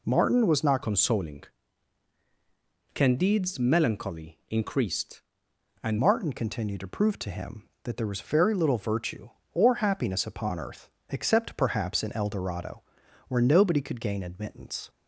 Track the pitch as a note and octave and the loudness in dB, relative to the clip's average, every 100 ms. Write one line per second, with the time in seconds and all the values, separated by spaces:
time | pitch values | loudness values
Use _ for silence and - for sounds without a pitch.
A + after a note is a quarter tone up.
0 | - C3 G#3 B3 G#3 D3+ D3+ C3 A2 G2+ | 2 2 4 2 2 2 2 0 0 0
1 | - A2 D#2+ C#2+ - _ _ _ _ _ | 2 0 -2 -10 -16 _ _ _ _ _
2 | _ _ _ _ _ _ _ _ _ - | _ _ _ _ _ _ _ _ _ 2
3 | C3+ B2+ F#3 G#3 F#3 - B2 E3 C#3 G#2 | 2 4 2 2 0 -2 2 4 2 0
4 | G2+ E2 D#2 - _ A2+ A2 C#3 G#2+ - | -4 -6 -10 -16 _ -2 0 0 0 -2
5 | - - _ _ _ _ _ _ A#2 G#2+ | -8 -16 _ _ _ _ _ _ -2 2
6 | D3 A#3+ F3+ - G#2+ - G#2+ G2 F#2+ - | 2 2 -2 -4 -4 -2 -4 -4 -8 0
7 | A3 G3+ G2+ F2+ C#2+ G#2+ - _ - A#2 | 0 0 -8 -6 -8 -10 -16 _ -8 -4
8 | A2 G2 - D#3 G3 G3+ D#3 A#2 - A2+ | -4 -4 0 2 4 2 2 2 0 -2
9 | - - - _ _ - A3 A#3+ G#3 F#3+ | -2 -10 -16 _ _ 4 4 4 0 0
10 | A2 F#2 A2 - G#2+ F2 B1+ - - _ | -2 -2 -4 -4 -4 -4 -6 -10 -20 _
11 | _ - - A3 A3+ - B2+ A2+ F#2 - | _ -6 2 0 0 -2 0 0 -2 -2
12 | G#2 A2 G#2 G2+ F#2 F2 E2+ - _ _ | -4 -2 -2 -2 -4 -4 -8 -12 _ _
13 | _ - _ B2 B2 D#3+ G3 D3 - A#2 | _ -20 _ 2 6 6 6 2 -2 -4
14 | G#2 G2+ F2+ F2+ G#2 - - - - _ | -2 -2 -6 -6 -8 -8 -12 -12 -14 _